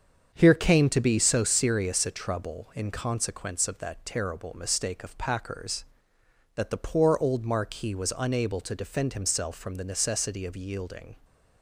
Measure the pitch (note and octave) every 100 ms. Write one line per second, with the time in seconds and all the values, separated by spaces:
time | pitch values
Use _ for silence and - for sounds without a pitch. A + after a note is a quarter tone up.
0 | _ _ _ - E3+ D#3+ - D#3+ C#3+ C3
1 | B2 A2 - B2 G#2+ - B2 A2 F#2 F2+
2 | F2 - - F2+ F2 E2 - - G#2 -
3 | A#2+ A#2 - - G2 F2 - F#2 F2+ E2
4 | - A#2+ F#2+ E2 F2+ - E2+ - G2 F2+
5 | - - - A#2 - - - - - _
6 | _ _ _ _ _ - G#2+ G2 - D#3+
7 | D#3+ D#3+ C#3+ B2+ A2+ A2+ G#2 - A#2 F#2+
8 | F#2 - B2+ B2 A2+ F#2+ - G2+ G2+ -
9 | C#3 G#2+ F#2+ - E2 - G2 F#2 F#2 F#2
10 | - G#2+ - G2+ F#2 F#2 F#2+ G2 F2+ -
11 | - - _ _ _ _